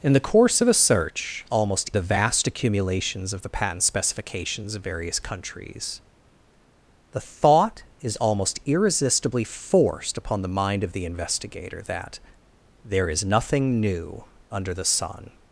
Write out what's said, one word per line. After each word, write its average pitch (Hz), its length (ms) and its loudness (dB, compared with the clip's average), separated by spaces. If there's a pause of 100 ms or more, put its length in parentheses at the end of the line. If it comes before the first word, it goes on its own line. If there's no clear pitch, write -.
In 139 100 4
the 139 60 6
course 226 420 4
of 247 60 6
a 240 60 6
search - 760 2
almost 104 440 0
the 101 100 2
vast 104 440 2
accumulations 95 840 -2
of 95 120 -8
the - 60 -10
patent 98 320 -2
specifications 101 920 -4
of 98 100 -10
various 85 360 -4
countries, - 800 -10 (1080)
the - 80 -4
thought 165 640 4 (180)
is 110 160 -4
almost 104 480 0
irresistibly 135 800 2
forced - 720 0
upon 101 240 -2
the 95 80 -4
mind 98 340 0
of 87 80 -4
the 92 140 -4
investigator 85 800 -8
that - 360 -8 (640)
"there 95 240 2
is 82 160 -2
nothing 117 560 2
new 90 460 -4 (260)
under 95 220 -4
the 90 100 -6
sun". - 460 -2 (220)